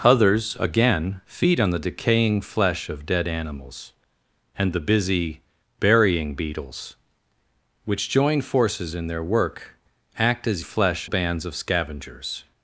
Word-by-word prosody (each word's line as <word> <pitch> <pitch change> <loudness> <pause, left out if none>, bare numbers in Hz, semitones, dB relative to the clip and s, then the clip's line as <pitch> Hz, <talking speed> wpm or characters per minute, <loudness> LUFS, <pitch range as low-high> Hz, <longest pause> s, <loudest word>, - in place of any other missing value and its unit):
Others, 110 -3 +5
again, 95 -6 +1
feed 175 -3 +1
on 110 -5 +3
the 85 -1 -1
decaying 110 +5 +1
flesh - - -1
of 75 -1 -8
dead 90 +1 0
animals, 70 -5 -7 0.6
and 95 -3 0
the 90 - 0
busy 90 -4 0 0.4
"Burying 95 -9 +4
Beetles," 75 -4 -7 0.9
which 100 -2 -2
join 145 +2 +3
forces 110 - 0
in 85 -1 -5
their 80 0 -4
work, 105 +8 -2 0.4
act 120 +2 +1
as 95 -7 -1
flesh - - -1
bands 85 -3 -2
of - - -7
scavengers. 80 -5 -4
95 Hz, 130 wpm, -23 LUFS, 80-110 Hz, 0.9 s, Others